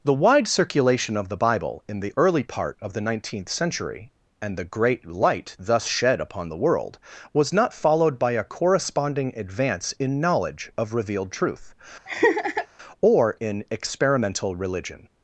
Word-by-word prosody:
The 140 -1 +3
wide 240 - +6
circulation 130 - +3
of 105 -3 -3
the 105 - -6
Bible 115 -1 0
in 105 -1 -8
the 100 +1 -6
early 165 -8 +4
part - - -6
of 105 -2 -10
the 110 - -4
nineteenth 110 -3 -5
century, 165 -7 -4 0.3
and 100 -4 -7
the - - -4
great 115 +4 0
light 85 +2 0
thus 115 +4 +1
shed - - +2
upon 85 -1 -8
the 80 - -9
world, - - 0 0.4
was 150 0 +3
not 220 +6 +3
followed 155 -3 +3
by 120 0 +1
a 110 -4 -2
corresponding 145 -7 0
advance 110 +5 -2
in 135 +2 -1
knowledge 170 - -1
of 115 0 -3
revealed 100 -4 -3
truth, - - -4 1.3
or - - +5
in 105 -2 -5
experimental 110 -4 0
religion. 95 0 -7
115 Hz, 155 wpm, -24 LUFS, 100-145 Hz, 1.3 s, wide